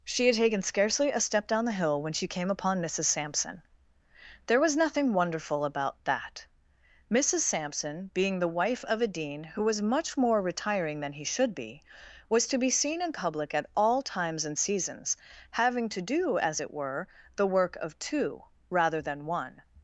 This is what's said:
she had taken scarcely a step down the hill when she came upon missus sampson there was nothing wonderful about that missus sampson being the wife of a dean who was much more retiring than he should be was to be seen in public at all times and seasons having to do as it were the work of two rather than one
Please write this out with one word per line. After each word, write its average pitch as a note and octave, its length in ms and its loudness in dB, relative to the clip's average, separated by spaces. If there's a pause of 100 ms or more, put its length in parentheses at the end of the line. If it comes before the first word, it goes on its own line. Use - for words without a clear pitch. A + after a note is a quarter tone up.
she - 220 0
had B3 100 8
taken A3 280 4
scarcely A3 480 2
a - 80 0
step G#3 260 0
down A3+ 200 0
the A#3+ 60 0
hill D#3 300 2
when D#3+ 120 -4
she F#3 140 -2
came F3+ 220 -4
upon F#3+ 320 0
missus E3 260 -2
sampson D#3 540 -4 (840)
there A#3+ 120 4
was D4+ 160 4
nothing D4 380 2
wonderful D#3+ 500 0
about C#3 420 -2
that - 420 -4 (600)
missus D4 380 2
sampson D#3 720 -4
being F#3+ 240 2
the F3 80 2
wife F3+ 380 0
of A3 140 0
a A#3 80 2
dean D#3 360 -6
who E3 180 -6
was G#3+ 220 2
much B3 340 0
more A#3 240 4
retiring F3 600 -2
than C#3+ 120 -6
he D3 100 -12
should B3 300 0
be B2 300 -12 (460)
was A#3 180 4
to C4+ 100 0
be B3 140 2
seen D4+ 280 0
in E4+ 140 -2
public D3+ 400 -2
at D3 240 -2
all A3+ 240 4
times E3 420 -2
and D3+ 140 -4
seasons - 600 -2 (340)
having A#3+ 380 2
to G#3 120 -4
do C4+ 380 0
as D#3 220 0
it - 120 -6
were C#3+ 340 -6 (300)
the G3+ 100 4
work F#3 300 2
of - 240 -8
two A3 460 -4 (240)
rather E3 320 2
than C#3+ 240 -6
one D#3 360 -6 (220)